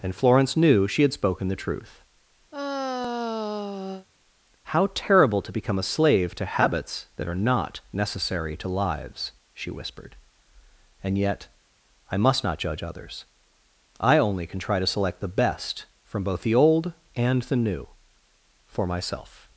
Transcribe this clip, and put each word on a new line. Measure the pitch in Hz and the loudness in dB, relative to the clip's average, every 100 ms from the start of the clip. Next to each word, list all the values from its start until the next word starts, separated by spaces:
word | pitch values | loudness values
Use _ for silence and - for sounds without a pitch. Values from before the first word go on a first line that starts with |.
And | 92 | -6
Florence | - 127 131 135 160 | 2 6 6 6 4
knew | 165 107 98 | 6 6 4
she | - | 4
had | 143 | 2
spoken | - 98 90 92 | 4 0 0 -2
the | |
truth. | 95 - 78 - - _ _ _ _ _ 285 277 277 269 254 247 240 233 226 214 208 202 196 190 190 185 _ _ _ _ _ - | -2 -4 -6 -8 -20 _ _ _ _ _ -10 -6 -4 -4 -6 -6 -4 -4 -4 -6 -6 -6 -8 -8 -10 -14 _ _ _ _ _ -2
"How | 160 196 | 0 0
terrible | - - 190 135 101 | -2 4 6 6 4
to | - | -2
become | 113 - 98 | -6 -2 -2
a | |
slave | 95 - 156 107 90 | -2 2 4 4 2
to | - | -4
habits | 95 - - 82 - - - - | -6 0 0 0 -6 -12 -14 -8
that | 90 | -4
are | |
not | 87 113 123 80 - _ | -2 0 0 -2 -10 _
necessary | 101 101 95 - 90 80 78 | -4 -4 -4 -4 -4 -4 -6
to | 95 | -4
lives!" | 92 98 76 65 - - _ _ | -2 -2 -2 -8 -12 -12 _ _
she | - - | -12 -10
whispered. | - - - - - _ _ _ - _ _ _ _ | -10 -12 -14 -18 -20 _ _ _ -20 _ _ _ _
"And | 98 98 | -4 0
yet, | 98 - - _ _ _ _ _ _ | 0 -2 -10 _ _ _ _ _ _
I | 98 | 2
must | 120 131 | 2 2
not | 95 82 | -2 -4
judge | 87 78 | -4 -4
others. | 85 - - - - _ _ _ _ _ _ _ | -8 -10 -14 -16 -18 _ _ _ _ _ _ _
I | 117 151 | 4 4
only | 107 95 | 4 0
can | 82 104 | -4 -8
try | - 98 | -2 -2
to | 92 | 0
select | - 95 - | 0 -2 -2
the | 92 | -4
best | 104 117 - - - - _ | 0 0 0 -10 -12 -14 _
from | _ 107 | _ -4
both | 98 90 | -2 -2
the | 110 | 2
old | 117 151 160 170 - _ | 6 6 4 -2 -10 _
and | - 120 131 | -2 0 0
the | - 127 | 0 -2
new | 110 80 - _ _ _ _ _ _ _ | 0 -4 -8 _ _ _ _ _ _ _
for | _ - | _ -6
myself." | 92 87 - - - - - | -4 -4 -6 -10 -12 -20 -20